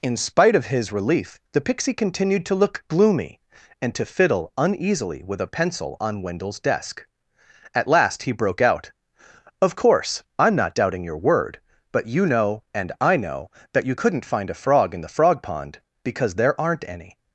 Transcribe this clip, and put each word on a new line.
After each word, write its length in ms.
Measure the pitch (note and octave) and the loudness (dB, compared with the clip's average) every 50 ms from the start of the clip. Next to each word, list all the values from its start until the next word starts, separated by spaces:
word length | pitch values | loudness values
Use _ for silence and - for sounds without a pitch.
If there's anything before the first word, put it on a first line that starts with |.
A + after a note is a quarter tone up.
In 160 | - B2+ A#2+ | -2 -2 -4
spite 380 | G#2+ - - _ - F3+ A3 A3 | -4 -6 0 _ 6 6 6 6
of 100 | D#3+ A#2+ | 4 0
his 260 | - C#3 B2 A2 F#2+ | 0 -2 -2 -2 -2
relief, 480 | G#2 G2+ G2 A#2+ E3+ C#3+ F#2 - - _ _ _ | -4 -2 0 2 0 0 0 -6 -14 _ _ _
the 100 | - D3 | -2 -2
Pixie 320 | - - B3+ - - C#4 A#3+ | 0 0 -4 -2 -2 -4 -2
continued 500 | - A3+ F#3+ F3 - G3 G3 G3 G3 F3 | -2 -2 -2 0 0 0 0 0 0 0
to 80 | - G3 | -2 2
look 280 | F#3 G3+ G3+ - - _ | 2 2 0 0 -10 _
gloomy 520 | _ D#3 E3+ G#3 A3 G3 C3 E2+ - - _ _ _ _ - - _ - _ B2+ | _ 2 4 4 6 4 2 -2 -4 -12 _ _ _ _ -20 -20 _ -10 _ -4
and 100 | A#2+ - | -4 -2
to 120 | - A2+ | -4 -6
fiddle 460 | - - - F#3 D#3+ A#2 F#2 D#2+ - _ | -4 2 2 4 4 4 0 -2 -6 _
uneasily 640 | - C#3+ F#3 G3+ - - G3+ G#3 D3+ G#2+ F2+ D2+ C2 | 0 0 0 0 0 0 -2 -2 -2 -2 -6 -6 -8
with 180 | E2+ F#2+ G2 G2 | -6 -8 -4 -4
a 80 | F#2+ | -4
pencil 480 | - - - E3 F3+ F3 - D#2+ C#2 C2+ - | -6 -2 -4 -2 -2 -2 -6 -8 -8 -6 -6
on 240 | G#2+ A2 G#2 G2+ F2+ | -6 -6 -4 -6 -6
Wendell's 360 | F2+ F2 E2+ F#2+ G2+ G#2 - | -6 -6 -6 -8 -8 -10 -4
desk. 460 | - C#3+ G#2 C2 - - - - - _ _ _ _ _ _ _ _ _ _ _ _ - _ | -2 -2 -2 -2 -6 -12 -14 -16 -18 _ _ _ _ _ _ _ _ _ _ _ _ -4 _
At 120 | A#2+ - | -2 0
last 360 | B2 D3+ E3+ B2+ F#2+ - - - | 4 4 4 4 2 -2 -4 -4
he 80 | C3+ | -6
broke 300 | A#2 - A2 G2 F2+ - | -2 0 0 -2 2 4
out: 300 | B2 A#2+ F2 - - - _ _ _ _ _ _ - - - - _ - _ _ | 4 4 4 2 -4 -16 _ _ _ _ _ _ -20 -20 -20 -20 _ -20 _ _
"Of 140 | F#3+ F3+ - | 0 0 2
course, 480 | - - A#3+ F3+ - - - - - _ _ _ - | 4 4 6 6 4 2 -4 -8 -8 _ _ _ 2
I'm 160 | C#3+ A3+ G#3+ | 2 4 4
not 200 | A#2+ G2 E2 - | 2 0 0 2
doubting 300 | A#2+ G#2 F#2+ F#2 F2+ F2 | 2 0 2 0 -4 -6
your 140 | E2+ D#2 D#2 | -8 -8 -2
word, 420 | F2+ C#3 E3+ A#2 C2+ - - - _ _ _ _ _ _ | 0 2 2 2 0 -4 -10 -18 _ _ _ _ _ _
but 140 | - A#2+ - | -4 -4 -2
you 200 | A2+ A#2 E3 G3+ | 0 0 0 2
know 380 | E3+ B2 A2+ G#2+ G#2 G#2+ G#2+ _ _ - | 2 2 2 2 0 -2 -6 _ _ -6
and 200 | G#2 F#2 F2 - _ | -6 -6 -6 -4 _
I 200 | C3 D#3+ F#3 D3+ | 2 2 2 2
know 320 | G2+ E2 C#2 C2+ C#2+ - _ - - _ - | -2 -4 -8 -10 -10 -14 _ -20 -20 _ -2
that 100 | C3+ G#2+ | -2 0
you 100 | B2+ | 0
couldn't 340 | B2+ - - A3+ F#3 B2+ - | -4 0 0 0 0 0 -4
find 260 | - - G#2+ G2 F2+ | -4 -4 -4 -4 -6
a 80 | F2 - | -8 -6
frog 340 | - C3 C#3+ C3+ G#2 F2+ F2 | 0 2 4 4 2 2 -2
in 80 | F2 | -10
the 120 | D#2+ D#2 - | -12 -6 0
Frog 280 | - D#3 F3 E3+ C3 | 2 4 4 2 0
Pond 400 | - - F2 D2 C#2 D2 - - _ _ _ _ _ | -4 -10 -8 -8 -8 -12 -16 -20 _ _ _ _ _
because 300 | B2+ A#2 - C3+ G#2+ F2 | -8 -4 -2 -4 -2 0
there 260 | G2+ A2+ C#3 - - | 0 0 0 0 0
aren't 240 | D3+ E3 E3+ - - | -2 -4 -4 -6 -8
any." 300 | - F2+ E2+ E2 F#2+ _ _ _ _ | -14 -14 -16 -16 -20 _ _ _ _